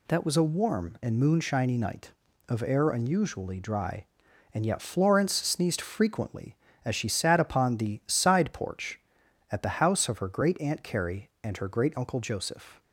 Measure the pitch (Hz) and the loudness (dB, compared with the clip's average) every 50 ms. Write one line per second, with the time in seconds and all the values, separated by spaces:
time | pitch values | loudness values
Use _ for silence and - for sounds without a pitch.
0 | _ - 160 151 - 165 139 165 160 156 156 180 214 226 160 98 87 82 - - | _ 0 -2 0 0 2 2 2 2 2 2 0 0 0 0 -2 -4 -6 -8 -6
1 | - 120 113 117 135 147 160 165 156 - 147 131 127 127 123 120 110 90 - - | -2 0 2 4 4 4 4 2 2 0 0 0 2 2 2 0 0 -2 -4 -8
2 | - - _ _ _ _ _ _ _ - 123 107 117 - 131 139 151 156 - 120 | -16 -20 _ _ _ _ _ _ _ -4 -4 -2 0 0 2 2 2 2 2 0
3 | 117 123 165 208 214 - - 95 92 92 95 92 90 104 110 101 92 92 92 - | 0 0 0 0 0 -2 -4 -6 -6 -6 -6 -8 -4 -2 -2 -2 -2 -2 -6 -8
4 | - _ _ _ _ _ _ _ _ _ - 113 110 110 98 - - - - 180 | -12 _ _ _ _ _ _ _ _ _ -4 -2 0 0 -2 -2 -4 -4 0 2
5 | 185 202 202 196 202 180 - - - - - - 180 175 160 - - - - - | 4 6 6 4 4 2 -2 -2 -2 -2 0 0 0 0 0 -2 -8 -12 0 2
6 | - - - - 110 - - 101 - - - _ _ _ _ _ _ 120 110 - | 2 2 2 -4 -6 -6 -8 -12 -14 -14 -16 _ _ _ _ _ _ -4 -4 -2
7 | - 107 - - - 165 170 170 151 - - 131 127 127 120 107 117 107 107 - | -2 -2 -2 2 4 4 6 4 4 2 2 2 2 2 2 0 -2 -4 -4 -8
8 | _ - - - - 180 190 185 160 - - - - - - - - - - - | _ -2 -2 2 4 4 6 4 2 0 -2 -8 -8 -8 -6 -10 -10 -12 -12 -14
9 | _ _ _ _ _ _ _ _ _ _ - 101 - 98 - - 156 175 196 185 | _ _ _ _ _ _ _ _ _ _ -6 -4 -4 -4 0 2 2 2 2 2
10 | - - 113 - 101 92 95 - 131 165 185 - 151 147 156 - - - - 110 | 0 -2 -2 -4 -4 -4 0 2 2 2 2 0 -2 -4 -4 -4 -6 -4 -2 -2
11 | 90 87 90 101 104 _ _ _ - 110 95 - 98 95 - 117 123 151 - 131 | -2 -2 -4 -8 -10 _ _ _ -8 -6 -6 -4 -6 -4 0 0 0 0 0 -2
12 | 123 - - 127 110 - 113 95 - - - - - - - _ _ _ | -6 -4 -4 -6 -4 -4 -6 -4 -6 -8 -10 -12 -16 -20 -20 _ _ _